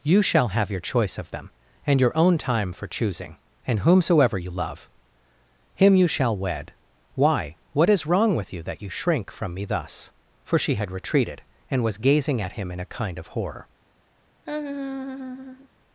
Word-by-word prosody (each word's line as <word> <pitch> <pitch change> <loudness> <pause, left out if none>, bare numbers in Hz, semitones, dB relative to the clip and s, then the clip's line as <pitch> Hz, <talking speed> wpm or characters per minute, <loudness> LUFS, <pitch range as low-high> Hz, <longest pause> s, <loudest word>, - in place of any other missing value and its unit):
You 185 +8 +5
shall 125 - +4
have 105 +1 -1
your 95 - -3
choice - - 0
of - - -9
them, - - -10 0.3
and 140 -2 +3
your 125 +4 +3
own 170 +1 +5
time 110 -10 -1
for - - -9
choosing, 100 -7 -3 0.3
and 115 -6 0
whomsoever 165 - +5
you 90 +1 -8
love, 85 -4 -6 0.9
him 195 0 +7
you 185 -1 +6
shall 130 -8 +1
wed,... 90 -6 -5 0.4
why, 75 +2 +1 0.2
what 155 +5 +4
is 200 -7 +4
wrong 195 +4 +3
with 100 - -4
you 85 -3 -8
that - - -8
you 100 - -8
shrink 150 - -1
from 85 - -7
me 95 +3 -6
thus?" 100 - -4 0.3
For - - +1
she - - +3
had 105 -1 -3
retreated, 95 0 -1 0.3
and 130 -3 0
was 110 -2 -1
gazing 140 0 +3
at 95 -2 -5
him 100 -6 -6
in 90 - -8
a 90 - -6
kind 100 -6 -6
of 80 - -12
horror. - - -7
115 Hz, 175 wpm, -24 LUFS, 95-155 Hz, 0.9 s, him